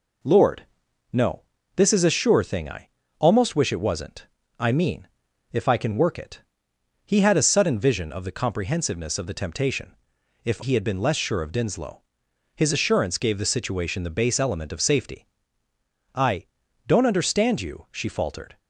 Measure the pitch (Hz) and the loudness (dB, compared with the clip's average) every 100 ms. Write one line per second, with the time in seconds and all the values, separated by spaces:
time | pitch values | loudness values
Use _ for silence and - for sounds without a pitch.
0 | _ _ 123 196 110 64 - _ _ _ | _ _ 4 6 6 2 -18 _ _ _
1 | _ 120 107 - _ _ _ - 196 208 | _ 0 0 -2 _ _ _ 2 4 4
2 | 170 - 247 156 95 92 73 - _ _ | 4 2 4 4 2 -4 -6 -12 _ _
3 | _ _ 156 226 240 151 131 90 101 80 | _ _ 4 6 2 0 0 0 -2 -2
4 | 69 - - _ _ _ 120 131 170 85 | -8 -16 -20 _ _ _ 0 2 0 -4
5 | - _ _ _ _ 117 139 120 113 104 | -14 _ _ _ _ -2 0 0 0 0
6 | 165 - - - _ _ _ _ _ _ | 0 -2 -16 -20 _ _ _ _ _ _
7 | _ 208 202 180 - 202 175 110 131 98 | _ 2 4 4 2 2 2 2 0 0
8 | 80 71 92 - 123 107 95 170 156 85 | -6 -8 -10 -4 -4 -4 -4 -4 -4 -6
9 | 78 - 87 95 90 - 139 - - _ | -6 -8 -8 -6 -8 -4 -4 -4 -10 _
10 | _ _ _ _ 117 113 127 123 101 92 | _ _ _ _ -6 -4 0 0 0 -2
11 | 120 156 - 101 78 113 113 92 73 - | 0 -2 -2 -4 -2 -4 -4 -6 -12 -14
12 | _ _ _ _ _ - 151 147 - 220 | _ _ _ _ _ -2 0 0 0 0
13 | 98 - 120 101 101 - - 92 85 - | 0 -2 -2 0 -2 -4 -4 -4 -4 -4
14 | 87 80 120 - 135 87 78 90 - 143 | -4 -2 -2 0 -2 -4 -8 -4 0 0
15 | - - _ _ _ _ _ _ _ _ | -2 -18 _ _ _ _ _ _ _ _
16 | _ 127 131 92 _ _ _ _ - 180 | _ -2 -2 -2 _ _ _ _ 2 2
17 | 254 185 - - 233 180 85 - - - | 4 0 0 0 0 0 -4 -10 -16 -8
18 | 107 - 78 - - - | -6 -4 -6 -6 -16 -20